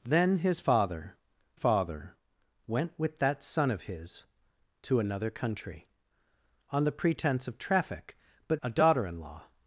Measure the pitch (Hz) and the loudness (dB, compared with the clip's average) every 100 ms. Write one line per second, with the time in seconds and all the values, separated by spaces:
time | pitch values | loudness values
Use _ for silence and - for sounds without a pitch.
0 | 123 160 180 190 180 170 - 117 98 82 | 2 2 4 2 0 0 2 4 2 -2
1 | 90 - _ _ _ _ 131 104 85 76 | -10 -18 _ _ _ _ 2 2 0 -6
2 | 85 _ _ _ _ _ - 117 170 - | -12 _ _ _ _ _ -4 -2 -2 -4
3 | 156 - 139 143 - - 143 104 - 85 | -4 0 0 0 -4 0 0 0 -6 -10
4 | 82 - - _ _ _ _ _ - 127 | -10 -14 -18 _ _ _ _ _ 0 2
5 | 104 98 110 - 120 104 - 78 _ _ | 2 -2 -4 -2 -4 -4 -8 -14 _ _
6 | _ _ _ _ _ _ _ 143 147 147 | _ _ _ _ _ _ _ 0 0 2
7 | 170 160 156 127 - - - 190 - 78 | 0 2 0 0 -4 -10 0 0 0 -10
8 | - _ _ _ _ 156 123 117 160 147 | -12 _ _ _ _ -2 0 4 4 4
9 | 92 85 76 78 - _ | 0 -6 -10 -16 -20 _